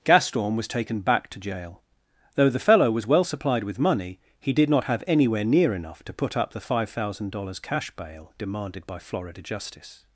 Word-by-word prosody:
Gaston 105 +1 +5
was 115 -1 -3
taken 115 -2 -4
back - - +2
to - - -13
jail. 90 -2 -9 0.5
Though 140 -1 +6
the 130 0 -3
fellow 215 - +7
was 110 -1 -1
well 155 +9 +5
supplied 140 - -2
with 100 0 -7
money, 90 0 0 0.2
he 135 - -2
did 150 +1 +4
not 145 -4 +3
have 120 -2 -2
anywhere 135 - +3
near 150 +6 +4
enough 85 -3 -10
to - - -12
put - - -4
up - - -2
the - - -8
five 115 -3 -2
thousand 105 -2 -5
dollars 95 -2 -7
cash - - -4
bail 80 -1 -14
demanded 100 -3 -8
by 95 - -9
Florida 90 -1 -9
justice. - - -10
105 Hz, 200 wpm, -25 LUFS, 95-130 Hz, 0.5 s, fellow